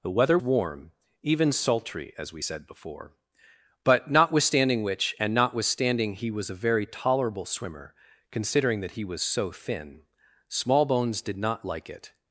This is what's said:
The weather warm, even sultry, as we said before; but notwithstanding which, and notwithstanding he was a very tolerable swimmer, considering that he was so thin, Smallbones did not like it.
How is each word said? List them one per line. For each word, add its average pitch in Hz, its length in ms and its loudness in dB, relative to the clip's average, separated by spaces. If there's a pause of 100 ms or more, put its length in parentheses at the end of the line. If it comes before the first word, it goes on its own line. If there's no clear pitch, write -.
The 92 80 -4
weather 131 300 4
warm, 82 500 -2 (320)
even 151 300 2
sultry, 113 640 -2
as 78 160 -10
we 78 100 -10
said 76 260 -8
before; - 460 -14 (720)
but 127 260 4
notwithstanding 143 720 4
which, 98 360 -2
and 107 160 0
notwithstanding 120 800 0
he 113 160 -4
was 104 200 -6
a 98 40 -8
very 107 320 0
tolerable 120 580 -2
swimmer, 78 500 -10 (360)
considering 113 500 0
that 92 120 -6
he 107 120 -6
was 90 180 -6
so 101 280 -2
thin, 76 520 -8 (460)
Smallbones 127 760 0
did 98 140 -6
not 110 260 -4
like 82 240 -6
it. - 240 -16 (180)